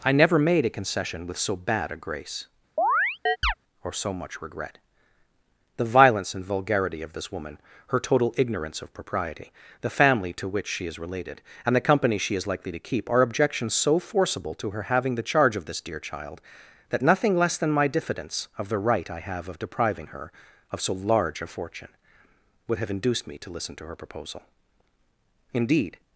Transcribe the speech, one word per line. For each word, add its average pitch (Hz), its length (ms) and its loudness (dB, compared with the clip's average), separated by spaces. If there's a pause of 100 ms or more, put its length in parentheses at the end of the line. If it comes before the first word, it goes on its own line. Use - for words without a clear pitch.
I 135 80 4
never 156 280 6
made 156 260 4
a 110 40 2
concession 92 580 -6
with 87 100 -8
so - 180 -2
bad 90 360 -2
a 80 60 -8
grace, - 500 -10 (1300)
or 85 100 -6
so - 200 -4
much 85 280 -8
regret. 78 380 -10 (1000)
The 127 80 0
violence 117 500 6
and 92 100 -8
vulgarity 95 580 -2
of 80 100 -10
this 80 200 -10
woman, 76 260 -8 (300)
her 127 100 0
total 120 380 2
ignorance 98 460 -2
of - 120 -16
propriety, - 580 -6 (280)
the 123 100 -2
family 117 440 4
to - 140 -6
which 95 200 -2
she - 180 -4
is 80 140 -8
related, 85 420 -8 (240)
and 120 80 4
the 127 60 6
company 120 380 4
she 101 180 -2
is 92 100 -2
likely 95 240 -4
to 85 80 -8
keep, - 320 -2
are 120 120 6
objections 123 520 0
so 151 240 4
forcible 175 560 0
to - 160 -6
her 101 140 -6
having 127 320 0
the 113 80 -4
charge 135 320 4
of 87 80 -4
this 82 160 -6
dear 80 180 -8
child, 73 420 -10 (500)
that 120 120 0
nothing 185 340 4
less 175 220 2
than 156 140 0
my 143 160 4
diffidence - 580 -4 (100)
of 101 120 -6
the 107 100 0
right 101 320 0
I 85 100 -8
have 90 280 -8
of 87 100 -12
depriving 95 500 -2
her 69 220 -12 (400)
of 95 100 -6
so - 120 -4
large 95 500 2
a 82 60 -8
fortune, - 400 -10 (800)
would 110 100 0
have 101 120 -4
induced 101 360 0
me 73 120 -12
to - 120 -14
listen 82 240 -10
to - 120 -12
her 80 100 -10
proposal. - 460 -12 (1080)
Indeed 120 460 2 (180)